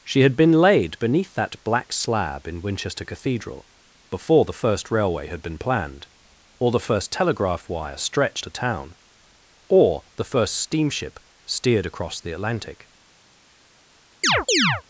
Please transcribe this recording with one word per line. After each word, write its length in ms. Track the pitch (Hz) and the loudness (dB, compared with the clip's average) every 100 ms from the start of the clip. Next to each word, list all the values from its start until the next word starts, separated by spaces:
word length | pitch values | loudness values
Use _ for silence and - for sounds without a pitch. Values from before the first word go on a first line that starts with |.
She 180 | - 135 | 0 4
had 140 | 135 | 4
been 180 | 127 160 | 6 6
laid 440 | 160 185 180 85 - | 8 6 6 2 -2
beneath 340 | 117 151 190 | 0 0 0
that 260 | - 101 - | -4 -4 -4
black 300 | - 117 - | -2 -2 -2
slab 540 | - - 110 82 71 - | -6 -2 -2 -2 -6 -8
in 140 | 85 | -6
Winchester 440 | 101 95 92 - | -6 -6 -8 -10
Cathedral 600 | - 101 139 123 - 67 - _ _ _ _ | -12 -6 -4 -4 -6 -14 -16 _ _ _ _
before 360 | - - 160 | -8 4 4
the 80 | 113 | 4
first 380 | - 117 101 - | 0 0 0 0
railway 360 | 113 101 80 76 | 0 0 -2 -6
had 140 | 85 | -10
been 160 | 82 80 | -8 -8
planned, 500 | 123 123 73 69 - _ _ _ _ _ | -2 -2 -4 -12 -20 _ _ _ _ _
or 120 | 123 | 0
the 80 | 117 | 0
first 320 | - 104 - | 0 -2 -2
telegraph 580 | - 180 120 98 85 - | -2 0 0 -2 -2 -6
wire 280 | 85 76 71 | -8 -8 -8
stretched 480 | - - 135 - | -4 0 -2 -2
to 80 | - | -12
town, 460 | - 123 95 67 - _ _ _ _ _ _ _ | -6 -4 -4 -8 -18 _ _ _ _ _ _ _
or 340 | 185 117 73 - - | 6 6 2 -8 -8
the 80 | |
first 320 | 113 127 104 - | -2 0 0 -2
steamship 600 | - 156 147 - - - _ _ | -2 0 0 -2 -10 -14 _ _
steered 400 | - - 127 110 | -8 -2 2 2
across 340 | 85 - 85 - | 0 -8 -8 -8
the 120 | 87 | -8
Atlantic. 580 | 82 104 113 - - - _ _ _ _ _ _ _ _ _ _ _ _ _ - 494 - 392 202 117 | -6 -6 -6 -8 -16 -20 _ _ _ _ _ _ _ _ _ _ _ _ _ -2 0 2 2 2 0